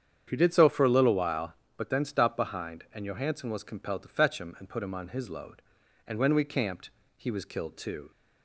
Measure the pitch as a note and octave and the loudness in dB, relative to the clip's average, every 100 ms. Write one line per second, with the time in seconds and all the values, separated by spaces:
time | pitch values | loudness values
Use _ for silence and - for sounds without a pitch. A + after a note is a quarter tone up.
0 | _ _ _ B2+ E3+ - D#3 - C3+ B2+ | _ _ _ 0 4 8 6 8 4 6
1 | B2+ G2 F2 D#2 E2 - _ - A2 C3+ | 4 4 0 -2 -6 -12 _ -10 -4 -2
2 | C#3+ - A#2 - A#2+ F#2+ E2 E2 - A2 | -2 2 2 2 -4 -4 -8 -12 -14 -10
3 | G2+ G2 C#3+ D3 A#2+ G#2+ - G#2 - G2+ | -8 -4 -6 -4 -6 -6 -8 -10 -6 -8
4 | - - D3+ - E2+ - F#2+ A#2 G2 F#2 | -6 0 0 0 -12 -12 -10 -8 -6 -8
5 | F2+ C3 A2+ D#2 - - _ _ _ _ | -8 -8 -8 -10 -12 -18 _ _ _ _
6 | - A2 C3+ D3+ C#3+ C#3+ G#2 F2+ - _ | -10 0 2 2 0 -2 -2 -6 -16 _
7 | _ _ B2+ G#2 - G2 D#2+ - A2+ E2 | _ _ -6 -6 -6 -6 -6 -8 -8 -8
8 | - _ _ _ | -12 _ _ _